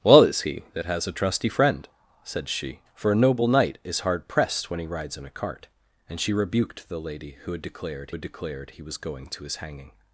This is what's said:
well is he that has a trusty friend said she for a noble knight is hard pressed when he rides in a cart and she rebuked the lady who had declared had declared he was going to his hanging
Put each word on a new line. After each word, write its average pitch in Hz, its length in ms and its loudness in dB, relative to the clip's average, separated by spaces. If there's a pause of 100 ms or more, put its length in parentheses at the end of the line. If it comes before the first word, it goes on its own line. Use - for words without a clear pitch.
well 131 200 12
is 76 180 2
he 69 220 -6 (100)
that 82 120 -6
has 87 220 -2
a 90 40 -4
trusty - 360 -2
friend 110 400 2 (360)
said - 260 -8
she - 300 -8 (160)
for 107 160 0
a 104 40 4
noble 120 320 4
knight 123 360 2
is 90 160 -6
hard 87 280 -2
pressed - 440 -2
when 85 80 -4
he 85 80 -6
rides 78 280 -8
in 71 100 -12
a 69 40 -14
cart - 380 -10 (420)
and 85 100 -8
she 107 140 -2
rebuked 104 560 0
the 82 100 -6
lady 73 440 -10
who - 80 -6
had 85 100 -6
declared 76 500 -10
had 78 100 -8
declared 76 500 -10
he - 120 -18
was 76 160 -10
going 69 300 -10
to - 160 -12
his 71 120 -8
hanging 71 360 -12 (220)